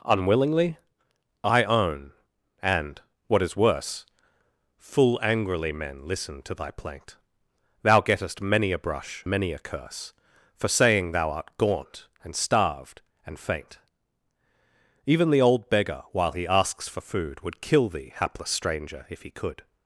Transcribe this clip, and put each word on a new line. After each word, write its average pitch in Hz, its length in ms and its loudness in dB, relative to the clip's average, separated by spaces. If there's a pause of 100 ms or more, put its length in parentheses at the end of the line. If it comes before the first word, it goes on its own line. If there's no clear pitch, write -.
Unwillingly, 135 760 2 (640)
I 117 200 4
own, 90 480 0 (500)
and, 82 400 -2 (260)
what 101 140 2
is 87 140 -2
worse, 98 500 0 (720)
Full 123 440 2
angrily, 92 520 -2
men 71 340 -10
listen 78 360 -6
to - 100 -10
thy 76 180 -8
plaint; - 460 -14 (680)
Thou 107 160 8
gettest 98 400 -2
many 101 320 0
a 85 60 -2
brush - 500 -8
many 95 240 0
a 69 60 -8
curse, - 560 -12 (400)
For - 140 -4
saying 104 420 4
thou 82 220 -2
art 78 260 -8
gaunt, 98 480 -2 (160)
and 82 140 -12
starved, 80 680 -2 (240)
and 80 140 -12
faint. - 400 -8 (1200)
Even 160 280 2
the 139 100 4
old 123 260 4
beggar, 90 440 0
while 87 200 0
he 87 140 -6
asks 92 420 2
for - 140 -10
food, 80 380 -6
Would 87 200 -10
kill 123 300 2
thee, 73 240 -10
hapless - 380 -4
stranger, 76 580 -6
if 85 140 -14
he 80 80 -16
could. - 320 -8 (220)